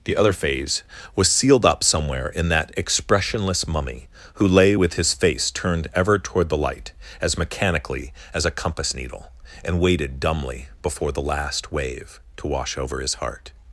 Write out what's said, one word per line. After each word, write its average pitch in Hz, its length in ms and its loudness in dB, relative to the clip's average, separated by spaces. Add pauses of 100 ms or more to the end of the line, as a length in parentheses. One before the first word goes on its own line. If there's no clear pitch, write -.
The - 140 0
other 101 160 4
phase 69 500 -4 (320)
was 95 160 2
sealed 131 340 6
up - 180 4
somewhere 69 440 0
in 87 220 -2
that 80 260 0
expressionless 98 920 0
mummy 69 400 -4 (280)
who 101 120 4
lay 95 280 8
with 92 200 2
his - 200 0
face - 380 0
turned 85 420 -2
ever 92 260 2
toward 85 300 0
the 76 80 0
light 69 360 -4 (280)
as - 160 -2
mechanically 78 760 -4 (200)
as 82 120 -2
a 85 60 2
compass - 440 -4
needle 64 320 -12 (380)
and 87 160 0
waited 76 400 2
dumbly 67 480 -4 (140)
before 76 280 -2
the 71 100 -4
last 73 520 -4
wave 65 480 -8 (160)
to - 100 -8
wash 69 300 -4
over 65 240 -6
his 65 140 -4
heart. - 360 -10 (220)